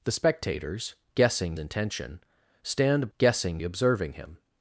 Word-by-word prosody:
The - - -2
spectators, 110 +6 -1 0.2
guessing 95 -10 +3
intention, 105 +7 -6 0.4
stand 140 -3 +2
guessing 95 -10 +3
observing 95 - 0
him. 80 +3 -16
105 Hz, 105 wpm, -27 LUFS, 85-125 Hz, 0.4 s, guessing